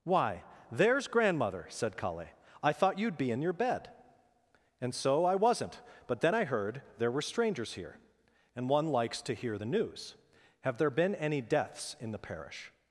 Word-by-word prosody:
"Why, - - +2 0.3
there's 255 +2 +5
grandmother!" 210 - +2
said - - -4
Kalle. 85 -1 -5 0.4
"I 150 +1 +5
thought 190 +6 +3
you'd 215 -4 -1
be 130 -3 0
in 115 - -1
your 180 +4 +1
bed." 240 +4 -1 0.9
"And 125 0 -4
so 135 +7 +3
I 180 +1 +5
wasn't, 225 +4 +2 0.3
but - - -3
then - - +5
I 225 -1 +3
heard 105 - -3 0.2
there 120 0 +1
were 145 +4 -1
strangers 190 - -1
here, - - -12 0.6
and 125 +1 -4
one 150 +2 +4
likes 120 -6 0
to - - -3
hear 115 -4 -5
the 105 +1 -7
news. - - -2 0.5
Have 130 -2 -2
there 155 - +4
been 170 +6 +2
any 150 -2 -1
deaths 150 +4 -1
in 115 -2 -8
the 105 - -7
parish?" - - -11
150 Hz, 180 wpm, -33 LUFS, 125-195 Hz, 0.9 s, there's